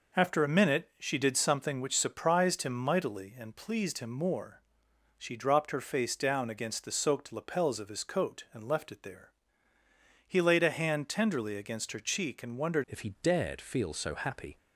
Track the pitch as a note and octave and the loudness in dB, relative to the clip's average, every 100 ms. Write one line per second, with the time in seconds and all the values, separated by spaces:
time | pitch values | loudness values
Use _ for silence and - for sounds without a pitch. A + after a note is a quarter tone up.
0 | _ - F3+ E3+ C#3+ E3 F#3+ D3 - _ | _ 2 2 4 4 6 6 4 0 _
1 | - C#3+ C3+ C3 - C#3 - C3+ B2+ - | -4 2 2 4 2 2 0 -4 -2 0
2 | C3 - E3 F3 F#3 F3 C#3 B2 C3 F3+ | -2 0 2 4 4 0 -4 -2 2 2
3 | C#3+ G2+ G2 B2+ A2+ - - A3+ F#3+ - | 0 -6 -10 -12 -14 -12 -4 -2 -2 -4
4 | A#2 B2 F3+ C3 G#2 - _ _ _ _ | -8 -4 -2 -2 -6 -16 _ _ _ _
5 | _ _ - A#2+ B2+ D3 - C#3 - A#2+ | _ _ -12 -4 4 4 4 -6 -2 -2
6 | A#2+ - C#3 C#3 A#2 G#2+ A2+ - - - | 0 0 2 2 -2 -4 -6 -6 -6 0
7 | D#3 C#3+ - A2 - F3+ D#3+ G#2+ G2+ G#2 | 2 0 -2 -12 -6 0 0 0 -8 -10
8 | - F#3+ D3+ - - A#2 A2 D3+ - - | -4 -2 -2 -4 -16 -14 -4 -4 -4 -14
9 | G2 F#2 - _ _ _ _ _ _ _ | -14 -16 -20 _ _ _ _ _ _ _
10 | _ _ _ F#3 E3+ E3+ E3 D3+ D#3+ D3+ | _ _ _ 4 6 6 4 2 0 0
11 | C#3+ - A3 D3 G#2+ G2+ G2+ A2+ - A2 | -2 0 2 2 -2 -6 -6 -6 -6 -6
12 | - - D#3 - A#2+ A#2+ D#3+ D#3+ B2+ - | -4 -2 -2 -6 -10 -4 0 0 -2 -6
13 | A2 - E3 F3 E2+ C2+ - C#3 F2+ D2 | -8 -2 2 2 0 -6 -4 -2 -2 -2
14 | - D2+ C#3 - C#2+ - _ | -4 -4 -6 -6 -14 -16 _